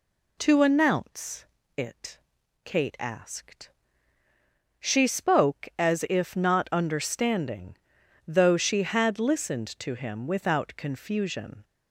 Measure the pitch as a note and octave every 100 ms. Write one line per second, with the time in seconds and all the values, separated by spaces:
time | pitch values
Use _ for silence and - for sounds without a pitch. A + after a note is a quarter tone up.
0 | _ _ _ _ - D4 C#4 C#4+ D#4 D#3+
1 | - - - - - _ _ - A#2+ _
2 | - - _ _ _ _ - F3+ C3+ -
3 | B2 A2 - - - - - _ _ _
4 | _ _ _ _ _ _ _ _ - C4+
5 | C4 - - F4 C#3+ - - - E3+ E3
6 | - F#3 F3 F#3 F3+ F#3 - F3 E3 D3+
7 | - - A#3 A3 C3+ G#2 F2+ - _ _
8 | _ _ - D#3+ F3+ F3 - G#3 F3+ A3+
9 | A3+ G#3 A#3+ D4+ - C3 A2 - - A#2
10 | B2 G#2+ C3 F#3+ F#3 D3+ - - D3 C3
11 | - G#3 F#3+ - G#2 G#2 - _ _